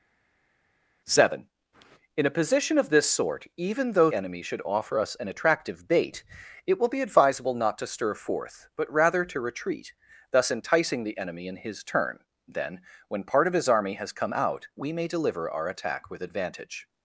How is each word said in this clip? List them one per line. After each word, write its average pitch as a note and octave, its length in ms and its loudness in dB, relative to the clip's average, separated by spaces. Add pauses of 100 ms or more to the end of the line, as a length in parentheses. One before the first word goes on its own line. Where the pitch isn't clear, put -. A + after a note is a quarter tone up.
(1040)
Seven, G2+ 420 4 (680)
In C#3+ 100 2
a C#3+ 80 2
position C4+ 440 2
of G#3+ 100 2
this D3+ 220 6
sort, D#2+ 360 0 (120)
even A3 340 -2
though E3 220 6
enemy F#2 280 -4
should G#2+ 220 -6
offer G#2+ 340 0
us G#2 200 -2
an A2+ 100 -6
attractive G2 600 -2
bait, - 360 0 (440)
it F#3+ 100 2
will A#3+ 100 0
be C4+ 140 -4
advisable C3+ 540 4
not A2 240 0
to B2 80 -6
stir G#2+ 260 -4
forth, - 640 -6
but D3+ 160 -4
rather E3+ 340 2
to D#3 140 -6
retreat, - 540 -6 (360)
thus B2+ 220 4
enticing C#3 500 0
the G#2 160 -6
enemy F2+ 300 -8
in F#2+ 80 -8
his G2+ 260 -10
turn; D2 380 -2 (280)
then, D2 340 -8 (260)
when G2+ 160 -6
part D3+ 240 2
of F3+ 60 -2
his D#3 140 0
army G#2 260 2
has G2 180 -8
come G#2+ 200 -4
out, G#2 440 -4
we C#3+ 160 -6
may E3+ 160 -4
deliver A2+ 420 -2
our D#2+ 180 -4
attack D#2 400 -6
with F2+ 140 -10
advantage. F2 680 -8 (160)